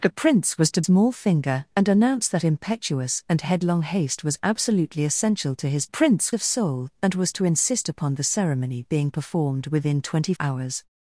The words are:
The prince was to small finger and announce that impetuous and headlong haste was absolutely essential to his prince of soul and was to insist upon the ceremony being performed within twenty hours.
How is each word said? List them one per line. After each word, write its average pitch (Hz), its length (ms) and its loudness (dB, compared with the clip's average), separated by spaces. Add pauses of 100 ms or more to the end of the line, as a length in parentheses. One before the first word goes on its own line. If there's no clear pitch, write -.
The 190 80 2
prince - 480 2
was 160 140 2
to 180 100 0
small 190 320 4
finger 143 540 -2 (100)
and 202 120 4
announce 226 380 2
that 175 160 0
impetuous 156 840 -2
and 160 120 2
headlong 175 420 0
haste 151 420 -2
was 151 180 -2
absolutely 185 640 0
essential 151 500 0
to 139 160 -4
his 143 160 -2
prince - 480 2
of 220 80 -4
soul 139 480 -2 (100)
and 190 140 2
was 185 200 0
to 190 120 0
insist 175 420 0
upon 143 280 -2
the 139 80 -4
ceremony 131 680 -2
being 143 220 2
performed 139 560 -2
within 143 340 0
twenty 160 380 0
hours. 131 460 -4 (200)